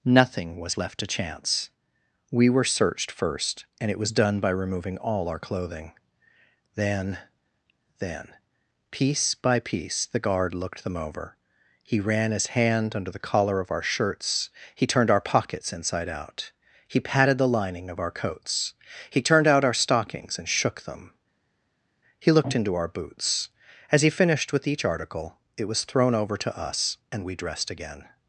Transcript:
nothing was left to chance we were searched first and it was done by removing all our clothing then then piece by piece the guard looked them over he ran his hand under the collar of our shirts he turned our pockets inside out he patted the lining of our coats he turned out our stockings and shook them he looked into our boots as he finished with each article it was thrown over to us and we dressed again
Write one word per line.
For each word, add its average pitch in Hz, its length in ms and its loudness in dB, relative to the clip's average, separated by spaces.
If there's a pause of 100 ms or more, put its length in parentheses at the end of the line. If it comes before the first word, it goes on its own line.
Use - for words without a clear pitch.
nothing 117 560 4
was 87 200 -4
left 92 200 -6
to 95 80 -6
chance - 600 -4 (640)
we 123 180 6
were 127 140 4
searched - 480 0
first - 540 -4 (140)
and 110 120 -2
it 92 80 -4
was 107 120 -2
done 104 280 4
by 98 100 2
removing 92 480 -2
all 101 320 -2
our 82 80 -4
clothing 85 540 -6 (840)
then 98 460 -2 (800)
then - 340 -8 (560)
piece - 460 -2
by 123 240 2
piece - 480 -6
the - 120 -4
guard 92 360 0
looked 90 280 -8
them 90 140 -6
over 78 400 -10 (460)
he 113 160 0
ran 110 320 0
his 104 160 -2
hand 113 480 0
under 92 160 -4
the - 160 -10
collar 101 320 2
of 92 100 -4
our 80 140 -2
shirts - 680 -2 (240)
he - 140 2
turned 117 240 4
our 101 100 6
pockets - 500 0
inside 85 380 -4
out 76 420 -10 (360)
he - 120 0
patted 135 380 4
the 127 160 2
lining 92 340 -4
of 90 120 -8
our 85 120 -2
coats - 640 -6 (380)
he 139 100 2
turned 156 240 6
out 143 180 8
our 123 200 2
stockings - 560 0
and 87 100 -10
shook - 320 -2
them - 320 -14 (1040)
he 165 140 4
looked 131 240 4
into 101 180 0
our 87 140 -2
boots - 600 -6 (420)
as 147 100 4
he 156 80 4
finished 170 420 0
with 143 140 -2
each 143 180 -4
article 82 540 -4 (180)
it 104 120 -4
was 110 160 -4
thrown 123 320 2
over 104 200 -2
to - 220 -6
us - 380 -6 (160)
and 98 120 -6
we 90 120 -8
dressed 82 340 -8
again 76 380 -12 (200)